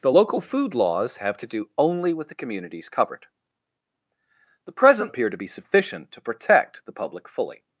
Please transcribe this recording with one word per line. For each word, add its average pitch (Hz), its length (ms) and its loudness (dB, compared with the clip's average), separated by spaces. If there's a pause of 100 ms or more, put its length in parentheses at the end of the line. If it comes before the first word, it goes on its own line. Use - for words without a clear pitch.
The 135 100 2
local 180 320 4
food 262 340 -4
laws 98 420 0
have 101 220 -4
to 120 80 -14
do 107 300 -8
only 175 360 0
with 156 160 -8
the - 60 -20
communities 90 540 -10
covered. - 380 -4 (1400)
The 175 80 -18
present 247 380 4
appear 120 240 -2
to 92 80 -6
be 95 100 -8
sufficient - 640 -2
to - 80 -20
protect - 640 0
the 110 60 -16
public - 380 -12
fully. - 340 -6 (160)